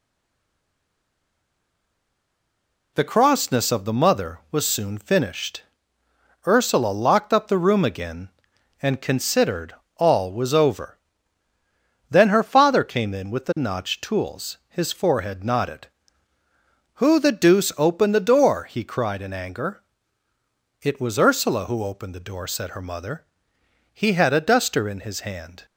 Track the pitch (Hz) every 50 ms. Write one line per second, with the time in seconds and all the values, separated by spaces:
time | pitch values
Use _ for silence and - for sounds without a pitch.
0 | _ _ _ _ _ _ _ _ _ _ _ _ _ _ _ _ _ _ _ _
1 | _ _ _ _ _ _ _ _ _ _ _ _ _ _ _ _ _ _ _ _
2 | _ _ _ _ _ _ _ _ _ _ _ _ _ _ _ _ _ _ _ -
3 | 143 - - 214 254 294 285 - - - 131 120 - - 123 107 95 113 107 123
4 | 156 190 175 107 90 80 82 - _ _ - 151 - - - - 104 98 104 107
5 | - - 196 185 123 87 - - - - - - _ _ _ _ _ _ _ _
6 | _ _ _ _ _ _ _ _ _ 170 202 247 233 - - 160 120 104 98 104
7 | 113 135 180 208 - _ 226 214 214 - 202 185 170 190 208 202 165 117 85 -
8 | 85 85 82 85 92 95 _ _ _ _ _ _ _ _ _ _ - 139 135 -
9 | - - 135 127 - - - 247 247 160 101 85 82 80 - _ _ _ _ -
10 | 170 165 139 104 92 92 95 117 127 123 143 156 156 143 101 - 78 - _ _
11 | _ _ _ _ _ _ _ _ _ _ _ _ _ _ _ _ _ _ _ _
12 | _ _ 127 175 220 202 196 226 220 - - 262 285 285 254 196 - - - 123
13 | 110 101 98 95 95 98 110 131 - - 127 160 135 107 92 92 92 - - -
14 | - - 220 190 117 76 - - - - - _ _ _ _ - 170 - - -
15 | - 180 143 113 95 101 95 92 98 113 123 120 98 78 78 - - _ _ _
16 | _ _ _ _ _ _ _ _ _ _ _ _ _ _ _ _ _ _ _ -
17 | 233 294 320 311 262 294 226 - - 170 180 202 185 - - - 147 170 170 -
18 | 214 208 208 214 190 226 247 285 285 196 110 87 85 - - 120 107 - - -
19 | 120 107 101 95 98 95 95 92 90 92 92 113 131 185 202 _ _ _ _ _
20 | _ _ _ _ _ _ _ _ _ _ _ _ _ _ _ _ - 143 139 -
21 | 127 120 101 127 175 254 262 - - 240 151 107 95 101 120 113 104 98 98 _
22 | - 98 87 90 90 101 98 90 87 - - - 101 87 - 98 92 90 87 85
23 | 82 104 143 160 _ _ _ _ _ _ _ _ _ _ _ _ _ _ _ -
24 | - 220 190 165 175 135 135 160 156 - 226 254 - - - 135 107 104 101 95
25 | - 107 95 - - 107 95 87 80 82 90 92 - _ _